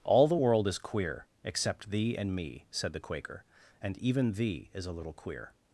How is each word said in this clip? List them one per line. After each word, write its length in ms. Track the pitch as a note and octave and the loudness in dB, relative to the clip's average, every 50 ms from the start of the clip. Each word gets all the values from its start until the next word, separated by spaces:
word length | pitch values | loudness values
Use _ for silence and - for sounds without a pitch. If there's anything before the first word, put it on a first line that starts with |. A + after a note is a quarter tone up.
| _ | _
"All 240 | - G2+ A#2+ C#3+ | 6 8 8 8
the 100 | D3+ F3 | 8 6
world 300 | E3 C3+ A#2+ A#2 A2 G2+ | 4 6 6 6 6 4
is 120 | G2 F2+ | 2 -2
queer 480 | - - - - G#2+ F#2 D#2+ C2 A#1+ - _ _ _ - | -2 -8 -4 -2 -2 0 -2 -4 -6 -12 _ _ _ -10
except 460 | - - - - A2 F2 - - G#2 | -6 -4 -2 -2 -2 -4 -6 -8 -4
thee 260 | G2 G#2+ A2 A#2 - | -2 0 0 0 -2
and 180 | - G2+ G2 F#2+ | -2 -2 -2 -2
me," 320 | F#2 E2+ C#2+ A#1 - _ _ | -2 -4 -6 -10 -14 _ _
said 240 | - - - F2 D#2 | -8 -6 -6 -4 -6
the 80 | F2+ | -6
Quaker, 420 | - - F2 D2 - - C#2 F#2+ _ _ _ - - - _ _ | -6 -6 -8 -8 -6 -10 -14 -16 _ _ _ -20 -20 -20 _ _
"and 160 | - G2+ F#2+ | -8 -8 -6
even 340 | - - B2+ B2+ C3+ B2+ A#2 | -2 -2 0 0 2 0 0
thee 380 | G2+ G2+ A#2+ A2 F2+ C2 G1+ - | 0 0 -2 -2 -4 -6 -10 -12
is 140 | - G2 F2+ | -12 -10 -10
a 80 | F2+ E2+ | -8 -8
little 180 | E2+ D#2+ D#2+ | -8 -10 -10
queer!" 400 | D#2 - - F#2 D2+ A#1+ A1+ - _ _ _ _ | -12 -10 -12 -10 -10 -10 -12 -16 _ _ _ _